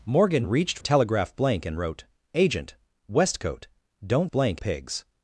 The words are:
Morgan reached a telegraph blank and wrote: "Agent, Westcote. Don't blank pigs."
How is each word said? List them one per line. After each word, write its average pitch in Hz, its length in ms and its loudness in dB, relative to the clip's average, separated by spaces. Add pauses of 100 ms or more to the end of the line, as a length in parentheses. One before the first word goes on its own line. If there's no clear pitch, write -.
Morgan 147 420 4
reached 131 320 0
a - 40 -16
telegraph 110 540 2
blank 127 300 0
and 80 120 -4
wrote: 82 280 -6 (280)
"Agent, 139 420 0 (300)
Westcote. 107 600 -2 (380)
Don't 139 260 -2
blank 123 300 0
pigs." 69 480 -8 (180)